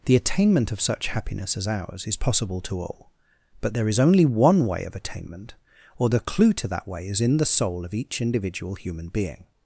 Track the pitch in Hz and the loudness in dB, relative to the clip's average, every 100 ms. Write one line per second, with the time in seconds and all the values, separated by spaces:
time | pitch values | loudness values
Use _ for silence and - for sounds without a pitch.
0 | - 127 - - 208 170 113 104 - 110 | 4 2 4 2 4 4 2 -2 -4 -2
1 | - 110 - 98 95 - 98 104 82 92 | -4 -4 -4 -6 -6 -6 -4 -4 -6 -10
2 | - 101 - - 104 92 - 92 85 - | -8 -2 0 0 -2 -6 -6 -6 -6 -12
3 | - _ _ _ _ - 117 117 110 107 | -16 _ _ _ _ -8 -4 -2 0 4
4 | 143 190 156 110 139 190 113 90 90 95 | 6 6 4 6 6 6 2 -2 -6 -8
5 | - - - 87 110 - _ _ - - | -10 -10 -12 -14 -16 -20 _ _ -20 -2
6 | 123 117 - - 226 - 98 90 - 87 | 0 0 0 4 4 4 -4 -6 -6 -10
7 | 95 98 120 151 156 - 104 87 87 104 | -6 0 2 2 2 0 -2 -4 -6 -6
8 | - - 117 117 95 90 90 98 92 82 | -6 -4 -2 -2 -4 -6 -8 -8 -8 -8
9 | 82 107 92 65 - _ | -6 -4 -4 -6 -20 _